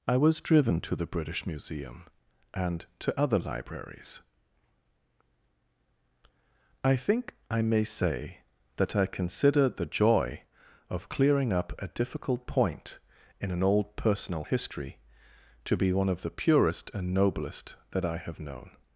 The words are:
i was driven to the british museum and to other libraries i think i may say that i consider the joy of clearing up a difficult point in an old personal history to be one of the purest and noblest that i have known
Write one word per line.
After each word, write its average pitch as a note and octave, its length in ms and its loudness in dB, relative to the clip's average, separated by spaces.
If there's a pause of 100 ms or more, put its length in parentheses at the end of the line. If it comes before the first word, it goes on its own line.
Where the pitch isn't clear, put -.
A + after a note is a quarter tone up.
i B2 100 2
was D#3 240 4
driven B2+ 400 4
to - 140 -2
the F2 100 -2
british E2 400 -6
museum D2 600 -8 (480)
and F2 320 -2 (140)
to - 200 -2
other C3 180 2
libraries B1 840 -8 (2500)
i C3+ 120 4
think A3+ 400 -2 (160)
i A2+ 100 2
may A2+ 220 4
say D#2+ 560 -2 (380)
that - 180 0
i G2+ 100 4
consider C#3 640 2
the F2+ 160 -4
joy E2 560 2 (480)
of - 180 -6
clearing C#3 460 2
up F2 260 -2
a F#2+ 80 -6
difficult - 640 -4
point - 520 -2 (420)
in F2+ 100 -4
an F2+ 100 -2
old G2+ 360 2
personal F2+ 480 0
history D2 560 -6 (680)
to G#2 120 2
be F#2 160 2
one G2 180 2
of F2 100 -2
the E2+ 100 -4
purest A#2 640 2
and F#2 200 -2
noblest F#2+ 640 0 (160)
that F2+ 120 0
i E2 140 -2
have E2+ 200 -10
known C#2+ 380 -12 (180)